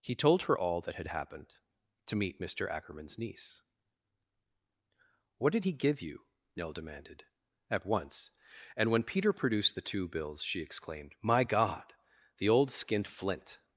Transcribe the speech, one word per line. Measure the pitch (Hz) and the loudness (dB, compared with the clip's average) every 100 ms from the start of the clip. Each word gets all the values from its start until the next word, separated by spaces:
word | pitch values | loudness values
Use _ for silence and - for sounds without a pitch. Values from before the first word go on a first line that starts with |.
He | - | -6
told | 123 151 180 | 4 6 6
her | - 147 | 4 2
all | 90 87 | 2 0
that | - | -2
had | - 82 | -8 -4
happened, | 82 69 78 - - _ _ _ _ - | -6 -6 -12 -16 -20 _ _ _ _ -4
to | |
meet | 107 95 - | 0 0 -2
Mister | 87 - 95 | -6 -4 -4
Ackerman's | 80 - 76 76 - | -4 -8 -14 -12 -8
niece. | 113 - - - _ _ _ _ _ _ _ _ _ _ _ _ _ _ _ _ _ _ | -8 -8 -12 -12 _ _ _ _ _ _ _ _ _ _ _ _ _ _ _ _ _ _
"What | 131 | 2
did | 220 | 2
he | 190 | 0
give | 143 139 147 | 2 0 0
you?" | 80 - _ _ _ | -6 -12 _ _ _
Nell | - 82 | -8 -6
demanded, | 78 80 73 76 78 - _ _ _ _ | -6 -10 -12 -14 -20 -20 _ _ _ _
at | 104 | -4
once, | 95 104 71 - - _ - - - - | 0 0 0 -10 -10 _ -20 -20 -12 0
and | 110 | 4
when | 113 | 4
Peter | 113 190 208 | 2 2 2
produced | 190 127 107 - | 2 2 2 2
the | - | -2
two | - 101 87 | -6 -4 -4
bills, | 82 76 76 | -4 -6 -6
she | - 92 | -6 -6
exclaimed, | 76 - - 78 71 - | -4 -6 -6 -10 -12 -6
"My | 110 117 | 2 4
God! | 127 107 107 - - _ _ _ _ _ | 4 4 4 0 -12 _ _ _ _ _
the | 98 | 6
old | 117 139 | 6 6
skint | - - 104 95 | 0 0 0 -2
flint!" | - 95 87 - - _ | -6 -4 -4 -8 -18 _